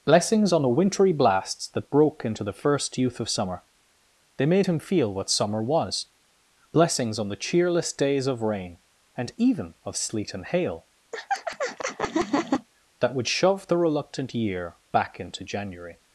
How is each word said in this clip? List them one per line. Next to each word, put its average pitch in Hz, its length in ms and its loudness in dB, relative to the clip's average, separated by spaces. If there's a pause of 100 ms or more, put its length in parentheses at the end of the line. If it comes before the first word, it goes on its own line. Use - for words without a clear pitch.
Blessings 175 480 4
on 160 120 4
the 131 60 2
wintry 190 440 4
blasts 113 540 2
that - 240 -6
broke 151 340 4
into 110 180 -4
the 101 100 -4
first - 440 -2
youth 127 220 -2
of 113 100 -4
Summer! 92 360 -4 (720)
They 135 100 2
made 185 180 4
him 170 160 0
feel 135 340 0
what 95 160 -4
summer 107 320 0
was! 120 440 -2 (640)
Blessings 135 480 2
on 104 120 -4
the 104 60 -4
cheerless 175 580 0
days 139 320 0
of 123 160 -2
rain, 95 340 -4 (400)
and 120 220 -6
even 180 340 0 (120)
of 98 120 -8
sleet - 380 -4
and 92 100 -10
hail, 123 400 -2 (2250)
that 123 140 2
would 123 140 -2
shove 190 380 2
the 175 100 2
reluctant 147 560 0
year 92 440 -2 (140)
back - 300 -2
into 92 240 -12
January. 87 560 -10 (140)